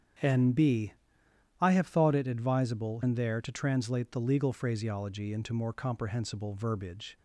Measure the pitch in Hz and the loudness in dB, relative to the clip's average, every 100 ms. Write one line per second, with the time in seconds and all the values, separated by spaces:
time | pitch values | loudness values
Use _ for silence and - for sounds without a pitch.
0 | _ _ 143 131 127 123 151 117 104 _ | _ _ 2 4 4 6 4 2 -2 _
1 | _ _ _ _ _ _ 180 185 170 170 | _ _ _ _ _ _ 4 4 2 4
2 | 156 139 127 120 123 131 127 113 110 113 | 4 4 0 -2 0 2 2 -2 -4 -2
3 | 123 117 117 113 123 - 143 131 110 123 | 0 0 0 -2 -4 -4 0 0 0 -4
4 | 120 127 117 139 139 117 123 110 110 101 | -2 -4 0 2 0 -2 -4 -2 -2 -4
5 | 101 101 104 110 110 113 113 - 131 117 | -6 -6 -6 -4 -4 -4 -4 -4 -6 -4
6 | 113 120 107 104 104 101 113 107 95 92 | -4 -4 -4 -6 -8 -4 -4 -4 -6 -12
7 | - - | -16 -16